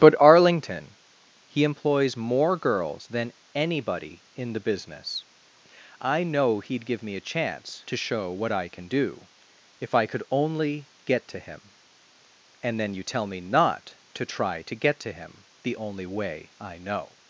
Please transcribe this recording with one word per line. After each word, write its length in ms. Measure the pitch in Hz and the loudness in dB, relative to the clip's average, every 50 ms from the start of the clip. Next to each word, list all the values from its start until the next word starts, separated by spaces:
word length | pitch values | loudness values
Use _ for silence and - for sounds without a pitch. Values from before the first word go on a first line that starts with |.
But 140 | 156 156 147 - | 12 10 10 10
Arlington... 760 | 143 151 160 175 175 175 175 160 - - 92 82 73 - - - - _ _ _ _ _ _ _ _ | 10 10 10 10 8 6 4 2 -2 -6 -10 -10 -10 -14 -20 -20 -20 _ _ _ _ _ _ _ _
he 160 | _ - 147 147 | _ 0 2 2
employs 540 | 151 147 - - 151 143 139 139 131 - | 2 0 0 0 2 2 2 2 0 -2
more 400 | 120 113 117 123 131 151 170 185 | -4 -2 0 2 2 2 2 0
girls 500 | 165 - 135 110 95 87 76 76 82 - - | 0 0 0 0 2 0 -4 -6 -8 -12 -6
than 220 | 113 120 117 120 - _ _ _ _ | -4 -4 -4 -4 -8 _ _ _ _
anybody 720 | 143 156 170 170 147 113 107 92 85 - 78 85 85 _ _ _ | -4 -2 -2 -2 -4 -2 -4 -6 -6 -6 -12 -16 -20 _ _ _
in 180 | - 123 120 110 | -10 -8 -6 -6
the 60 | 110 | -4
business. 680 | 101 120 104 90 - - 76 71 - - - - - _ _ _ _ _ _ _ _ - - - - - - - | -2 -2 -4 -4 -6 -14 -16 -12 -12 -10 -10 -10 -12 _ _ _ _ _ _ _ _ -20 -20 -20 -20 -20 -16 -6
I 220 | - 127 147 165 180 | -4 -2 0 0 0
know 380 | 170 151 143 139 123 110 104 | 0 0 2 2 2 2 0
he'd 240 | - - 131 120 113 | -2 -4 -6 -6 -4
give 180 | 123 120 104 113 | -4 -6 -4 -4
me 140 | 107 98 | -8 -8
a 380 | 95 - - - 165 156 110 78 | -8 -8 -6 -4 -2 -2 -2 -4
chance 280 | 69 - - - - - | -8 -12 -16 -16 -16 -10
to 100 | - 131 | -8 -6
show 340 | 117 - - 127 110 98 90 | -6 -4 -2 -2 -2 -2 -4
what 220 | 90 95 110 110 107 | -4 -4 -2 -2 -2
I 160 | 95 90 87 | -2 -4 -6
can 180 | - - 90 | -10 -14 -8
do, 400 | 90 127 139 135 95 65 - - - _ _ - _ _ _ _ _ _ _ | -2 0 0 0 0 -2 -10 -20 -20 _ _ -20 _ _ _ _ _ _ _
if 120 | 117 - - | -6 2 2
I 140 | 120 110 | 2 2
could 160 | 107 - 110 - _ | 2 -4 -8 -4 _
only 580 | 131 139 147 156 160 156 156 147 147 151 143 - _ - _ | 0 0 0 0 0 -2 -2 -2 -2 -6 -10 -18 _ -12 _
get 220 | - 127 120 - - | 0 0 0 0 -6
to 120 | - 92 | -14 -14
him. 320 | - - 76 - _ 101 - _ _ _ _ _ _ _ _ _ - _ - _ _ _ _ _ - | -12 -12 -16 -16 _ -20 -20 _ _ _ _ _ _ _ _ _ -20 _ -20 _ _ _ _ _ -6
And 160 | 120 113 110 | -4 -2 -2
then 140 | 107 104 98 | -2 -4 -4
you 100 | 92 | -6
tell 240 | 95 - - 123 107 | -8 -4 -4 -4 -4
me 140 | 101 98 92 | -4 -6 -10
not 560 | 90 92 113 151 170 131 78 - - - - - _ _ - | -6 2 2 4 4 4 0 -4 -10 -20 -20 -20 _ _ -8
to 120 | - 127 | -8 -8
try 360 | - - - 117 95 87 82 80 | -8 -2 -2 -2 -2 -2 -6 -8
to 120 | - 120 | -10 -8
get 240 | 110 - 147 147 _ | 0 0 0 0 _
to 120 | - 113 | -8 -10
him 340 | 90 82 82 82 - - - _ _ - - | -10 -10 -14 -18 -18 -20 -20 _ _ -8 -6
the 120 | 123 117 | -6 -4
only 300 | - 110 104 101 95 92 | -4 -6 -8 -6 -8 -8
way 460 | 90 95 107 104 92 78 78 - - - _ | -6 -4 -4 -4 -4 -6 -8 -12 -18 -18 _
I 180 | 113 98 87 | -14 -14 -12
know." 380 | 85 90 98 104 95 73 - - _ _ | -12 -6 -4 -4 -4 -4 -8 -16 _ _